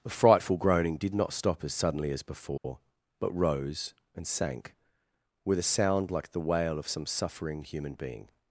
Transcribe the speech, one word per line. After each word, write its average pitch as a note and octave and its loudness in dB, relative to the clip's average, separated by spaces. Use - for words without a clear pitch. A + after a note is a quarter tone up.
The A#2 -8
frightful G2+ 6
groaning E2+ 4
did G2 -2
not G2+ 0
stop - -2
as D2 -6
suddenly D2+ 0
as C#2 -4
before, C2+ -8
but - -2
rose D2+ -2
and F2 -10
sank, - -4
with G2 2
a F2 0
sound G2 2
like E2+ -4
the F2+ -4
wail E2 0
of D2 -8
some D#2 -4
suffering D#2 -4
human D2 -8
being. B1 -10